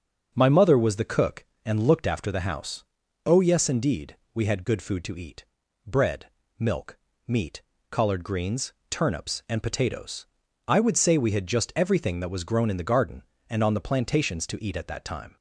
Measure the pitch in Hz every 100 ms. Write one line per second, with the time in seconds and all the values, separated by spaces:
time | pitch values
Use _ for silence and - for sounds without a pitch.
0 | _ _ _ 123 131 151 196 131 113 101
1 | 110 - 104 - _ _ 110 107 117 160
2 | - 80 104 92 90 71 - - _ _
3 | _ _ - 180 175 170 - 123 139 95
4 | 71 - _ 113 110 101 90 107 - 95
5 | 82 87 82 - _ _ _ _ - 131
6 | 107 71 - _ _ _ 113 78 - -
7 | _ _ - 120 78 - _ _ _ -
8 | 110 95 85 92 92 127 - _ _ -
9 | 156 78 - - - 113 - - 123 -
10 | - - - _ _ _ - 156 226 175
11 | - 165 113 104 90 117 - - 180 190
12 | 98 87 90 95 85 113 113 92 85 123
13 | 104 67 _ _ _ 110 107 104 - 135
14 | 120 151 - 85 - - 107 85 - 78
15 | - 73 55 _